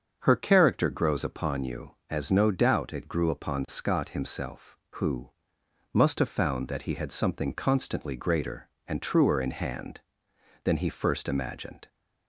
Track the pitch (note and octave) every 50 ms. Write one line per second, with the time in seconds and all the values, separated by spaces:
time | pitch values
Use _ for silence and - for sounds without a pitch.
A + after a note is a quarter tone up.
0 | _ _ _ _ - - B2+ - - - G3 F#3+ F3 B2+ - - - D2 C2 -
1 | E2+ D#2 D2 C#2 - - - - - D#2 C#2+ C#2 C2 B1 B1 A#1 C#2+ C#2 _ _
2 | _ _ D#2 D2+ C#2+ - F#2 G2 G#2+ A2 G2 F2 A#2+ B2 B2 E2+ B1+ - - C#2
3 | C2 - - E2+ E2+ E2 D2 - - - C#2+ C#2 C2+ - - - - - F#2 E2
4 | D2 - - E2 C2+ - - - C#2 B1+ - - - - - _ _ _ - -
5 | G#2 D#2+ C2+ B1 B1+ - _ _ _ _ _ _ _ _ _ _ _ _ - G#2
6 | C3 D3+ - - C#3+ - - - F#2 D2+ C2+ B1+ C2 B1+ C#2 D2 - F2 D2+ D2
7 | D#2+ C#2+ - - - F#2+ F2 - - C#2 C2 - - C#3 C3+ B2+ - - - G#2+
8 | - D2+ C2+ B1 - F2+ E2+ D#2+ C2+ C2 A#1 A1+ - _ _ _ _ - D#2+ D2
9 | - - - E3 D3 G2+ D2+ C2+ C2 C2 - - F2 C2+ A#1+ G1+ G1+ G1+ - -
10 | _ _ _ _ _ _ _ _ _ _ _ _ _ - E2+ D2+ F2+ E2 - -
11 | - E2 C#2+ - - - C#2 C2+ C2 A#1+ - - - - - - - _ _ _
12 | _ _ _ _ _